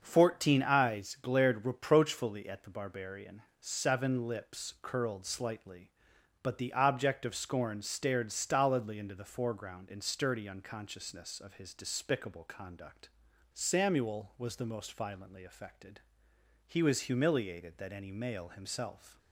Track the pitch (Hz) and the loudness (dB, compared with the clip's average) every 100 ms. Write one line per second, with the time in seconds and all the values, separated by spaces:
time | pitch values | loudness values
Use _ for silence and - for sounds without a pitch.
0 | - 165 175 - 147 139 - 139 127 107 | 6 8 8 6 4 4 6 6 6 2
1 | 98 - 127 131 131 110 120 123 - 156 | -8 -8 0 4 6 4 -4 -6 6 8
2 | 151 - 117 104 92 98 - 98 101 95 | 8 0 -4 -4 -8 -10 -10 -8 -8 -8
3 | 95 98 101 104 - _ - - 143 131 | -10 -10 -14 -18 -20 _ -8 0 2 4
4 | 131 127 120 113 - - - - - 127 | 4 2 0 -4 -6 -12 -12 -12 -4 -2
5 | 120 98 - - 120 110 98 90 92 _ | 0 -2 -8 -4 -4 -6 -12 -18 -20 _
6 | _ _ _ _ 127 - 123 127 139 127 | _ _ _ _ -6 -2 -2 6 4 6
7 | 139 131 120 - - 135 117 104 - - | 0 0 -6 -6 -2 0 0 -4 -6 -2
8 | 139 127 110 - - 139 139 131 107 107 | 0 0 -2 -6 0 4 4 2 -2 -8
9 | 101 95 101 - 123 107 98 90 95 101 | -10 -12 -12 -4 -4 -4 -10 -12 -12 -8
10 | - - 139 117 101 95 - 110 104 95 | -6 -2 -2 -2 -6 -10 -10 -10 -8 -10
11 | - 87 85 - 95 - 92 - 92 - | -12 -12 -12 -12 -14 -16 -16 -12 -8 -8
12 | - 139 107 85 82 - 95 85 76 - | -2 -2 -2 -12 -16 -14 -14 -14 -16 -18
13 | - _ _ _ _ - - 175 196 160 | -20 _ _ _ _ -6 0 4 4 4
14 | 113 107 101 - 120 - 120 110 - - | 0 -4 -10 -6 -6 -4 -6 -6 -10 -6
15 | 104 95 98 95 92 - 98 _ 95 98 | -6 -6 -14 -16 -16 -14 -16 _ -20 -20
16 | _ _ _ _ _ _ _ 170 160 127 | _ _ _ _ _ _ _ 2 4 2
17 | - 123 156 143 98 87 85 82 95 101 | 0 4 4 4 0 -8 -12 -10 -10 -8
18 | 98 98 123 101 87 101 95 - 110 101 | -8 -6 -6 -6 -10 -12 -8 -6 -6 -8
19 | - - _ | -20 -20 _